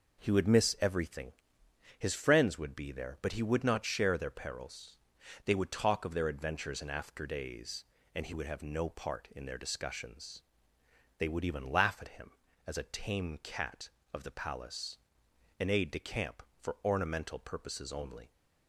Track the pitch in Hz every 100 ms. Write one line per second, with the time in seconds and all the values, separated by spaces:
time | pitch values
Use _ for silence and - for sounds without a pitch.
0 | _ _ - 101 95 113 - - 98 92
1 | 80 - 64 - _ _ _ _ - -
2 | 98 - - 156 117 80 73 69 71 65
3 | 64 76 98 107 110 120 127 110 - -
4 | 101 85 71 - 73 64 64 - - -
5 | _ _ - - - 98 92 - 107 90
6 | 90 82 80 73 78 78 76 69 73 71
7 | - - 73 73 65 58 - - - _
8 | _ - 80 80 73 73 76 78 82 -
9 | - 65 - 69 67 64 - - 67 -
10 | 62 - - - _ _ _ _ _ _
11 | _ _ 80 85 87 73 65 82 104 -
12 | - - 58 _ _ _ - 80 73 -
13 | - 101 87 76 - - 73 - - _
14 | _ 73 69 - 78 65 62 - - -
15 | _ _ _ _ _ _ 95 104 82 85
16 | - 120 82 - - _ - - 104 98
17 | 82 80 76 69 - 73 - - 69 69
18 | 71 62 60 _ _ _